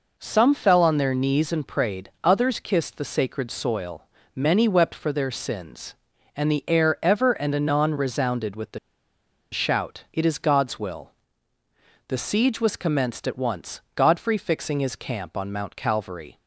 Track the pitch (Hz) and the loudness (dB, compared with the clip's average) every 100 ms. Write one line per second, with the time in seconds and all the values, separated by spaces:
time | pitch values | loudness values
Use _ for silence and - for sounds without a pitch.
0 | _ _ - 214 254 285 202 180 170 151 | _ _ 0 4 4 4 6 6 6 4
1 | 135 127 135 139 156 165 139 - 117 92 | 2 0 2 2 0 -2 -4 -2 -2 -2
2 | 98 _ 165 196 247 240 - 180 - - | -10 _ 2 2 2 -2 0 -2 -2 -10
3 | 143 - 135 - 120 - 131 107 87 82 | -4 -2 -2 -2 -6 -4 -2 -2 -4 -10
4 | _ _ _ - 143 196 233 180 165 - | _ _ _ -2 2 4 4 4 2 0
5 | 151 143 135 - - 104 82 62 - - | -4 -2 -4 -4 -6 -6 -8 -16 -18 -20
6 | _ _ _ - 151 151 - 165 160 - | _ _ _ -4 0 0 0 2 2 2
7 | 170 208 254 226 147 143 147 147 151 147 | 0 2 2 0 -2 0 0 2 0 0
8 | 135 131 127 123 110 104 110 110 _ _ | -2 0 -2 -2 -4 -6 -10 -10 _ _
9 | _ _ _ _ _ - - 120 90 - | _ _ _ _ _ -6 0 0 -2 -10
10 | - - 160 147 156 139 135 - 101 82 | -8 -2 0 0 2 2 2 -4 -6 -6
11 | 71 _ _ _ _ _ _ _ _ _ | -14 _ _ _ _ _ _ _ _ _
12 | - 127 - 208 254 226 226 - 170 147 | -8 -6 -2 0 0 2 -2 0 -2 0
13 | 123 - - 127 127 92 - - _ - | -2 -4 -8 -4 -4 -4 -10 -18 _ 2
14 | 139 170 - 220 - 160 - 147 135 - | 2 2 0 -4 -2 -4 -2 -2 -2 -6
15 | - 113 90 101 98 101 101 - 127 107 | -8 -8 -6 -6 -6 -6 -6 -4 -2 -2
16 | 101 87 76 - | -4 -12 -12 -18